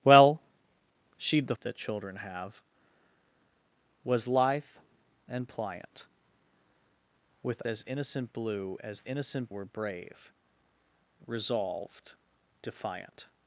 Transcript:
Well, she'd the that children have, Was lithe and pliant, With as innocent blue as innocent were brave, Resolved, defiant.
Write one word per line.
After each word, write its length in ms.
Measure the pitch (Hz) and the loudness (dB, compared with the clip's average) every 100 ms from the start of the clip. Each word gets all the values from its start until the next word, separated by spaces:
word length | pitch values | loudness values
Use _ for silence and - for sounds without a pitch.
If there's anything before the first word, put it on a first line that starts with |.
Well, 380 | 135 139 139 160 _ _ _ _ _ _ _ _ | 12 12 12 6 _ _ _ _ _ _ _ _
she'd 300 | - 151 127 | 0 0 0
the 80 | 117 | -6
that 140 | 110 - | -6 -8
children 400 | - 107 98 95 | -8 -8 -8 -12
have, 440 | 98 90 95 - _ _ _ _ _ _ _ _ _ _ _ _ _ _ | -12 -10 -12 -14 _ _ _ _ _ _ _ _ _ _ _ _ _ _
Was 220 | 117 123 120 | -2 -2 2
lithe 380 | 127 131 147 - - _ _ _ _ - | 2 2 0 -6 -20 _ _ _ _ -12
and 200 | 123 123 | -10 -8
pliant, 560 | - 104 90 - - - _ _ _ _ _ _ _ _ _ _ _ _ _ | -8 -8 -10 -16 -20 -20 _ _ _ _ _ _ _ _ _ _ _ _ _
With 200 | 127 113 | -6 -6
as 180 | 117 110 - | -6 -6 -6
innocent 460 | 135 139 139 120 | -6 -4 -6 -6
blue 440 | 113 113 101 95 95 | -6 -4 -4 -6 -8
as 220 | 110 104 - | -10 -12 -8
innocent 460 | 135 139 139 117 | -6 -4 -6 -6
were 180 | 101 98 | -10 -12
brave, 680 | - 104 90 - - - _ _ _ _ _ _ _ _ _ - | -6 -6 -6 -14 -20 -20 _ _ _ _ _ _ _ _ _ -10
Resolved, 840 | 117 107 117 95 87 92 - - - _ _ _ _ | -8 -4 -4 -4 -8 -12 -16 -20 -20 _ _ _ _
defiant. 680 | - - 104 90 - - - _ | -14 -10 -10 -10 -14 -20 -20 _